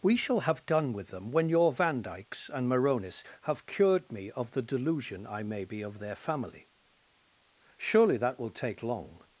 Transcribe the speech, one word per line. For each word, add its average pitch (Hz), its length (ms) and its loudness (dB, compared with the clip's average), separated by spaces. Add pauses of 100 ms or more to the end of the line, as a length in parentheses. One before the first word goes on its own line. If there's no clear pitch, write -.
"We 214 120 6
shall 240 260 0
have 156 240 0
done 156 280 2
with 101 160 -6
them 95 220 -8
when 160 180 2
your 165 220 6
Vandykes 123 800 -4
and 131 180 -2
Moronis 127 560 2 (200)
have - 220 -4
cured 190 460 2
me 104 200 -8
of 123 200 -6
the 135 100 -2
delusion 123 640 -4
I 107 160 -6
may 104 200 -4
be 107 180 -6
of 104 180 -8
their 104 160 -6
family. 127 520 -6 (1080)
Surely 214 400 4
that 123 220 -2
will 117 100 -4
take 107 320 -6
long." 113 420 -8 (160)